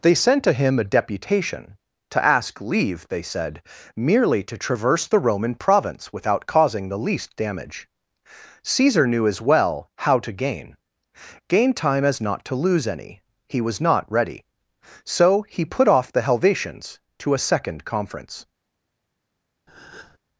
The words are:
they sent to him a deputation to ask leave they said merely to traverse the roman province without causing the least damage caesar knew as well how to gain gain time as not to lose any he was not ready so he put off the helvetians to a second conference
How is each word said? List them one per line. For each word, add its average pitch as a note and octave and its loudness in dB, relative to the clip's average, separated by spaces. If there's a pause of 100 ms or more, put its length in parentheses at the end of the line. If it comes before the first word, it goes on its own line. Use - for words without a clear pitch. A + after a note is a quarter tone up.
they E3+ 4
sent C4+ 2
to F3 4
him C3+ 2
a A2+ 0
deputation G#2 -2 (320)
to - 0
ask C3 0
leave G#2+ -2
they F2 -6
said D#2+ -6 (340)
merely D3 2
to A2+ -12
traverse B2 0
the G#3+ 2
roman A#2 0
province A#2 0
without - -2
causing A2 2
the G2 -4
least C#3+ -6
damage G2+ -8 (760)
caesar A3+ 2
knew A#2 2
as G2+ -2
well A2+ 2
how C#3 2
to A#2+ -6
gain F#2 -8 (760)
gain A#3+ 2
time C#3 0
as C#3 0
not G#2 -4
to C3+ -4
lose D#3 0
any E2 -10 (260)
he B2+ -2
was A2 -2
not D3 0
ready G2+ -2 (640)
so G3 4
he F3 -6
put B3 2
off D#3 4
the A#2+ 0
helvetians A#2+ -2 (200)
to C#3+ 0
a C3 -6
second F2 -2
conference - -8 (1900)